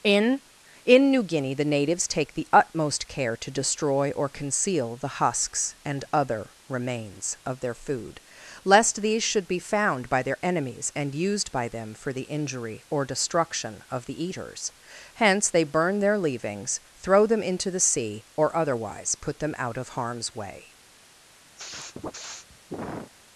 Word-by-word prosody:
In 215 +6 +5 0.4
in 260 +3 +9
New 260 -1 +5
Guinea 155 - -2
the 150 +1 -1
natives 150 +4 +2
take 155 -5 -1
the 155 - -6
utmost 155 -4 +4
care 115 -5 -3
to 145 - -9
destroy 140 +1 +1
or 145 - -2
conceal 140 - -1
the 135 +2 -7
husks - - +1
and 140 -1 -5
other 125 -9 -1
remains 120 -6 -5
of 130 -1 -6
their 125 -3 -5
food, 130 -2 -8 0.4
lest 210 +3 +7
these 215 +1 +1
should 210 -4 +1
be 180 0 -2
found 190 - 0
by 130 -2 +2
their 135 +4 -4
enemies 165 -9 -2
and 140 -1 -4
used 190 +5 -1
by 125 -3 -2
them 115 -1 -10
for 140 +5 -7
the 130 0 -7
injury 130 -7 -7
or 145 -3 -1
destruction 135 - -1
of 125 -1 -6
the 135 +4 -7
eaters. 185 +3 -7 0.4
Hence 205 -2 +5
they 170 -2 +4
burn 160 +6 +1
their 205 +1 +3
leavings, 115 - -3
throw 195 +3 +5
them 225 -2 +2
into 185 +2 -2
the 185 - -3
sea, 110 -8 +3
or 155 +1 +2
otherwise 140 -8 -1
put 150 -1 -8
them 150 0 -4
out 120 0 -5
of 125 - -8
harm's 120 -2 -5
way. - - -13
145 Hz, 155 wpm, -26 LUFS, 125-185 Hz, 0.4 s, in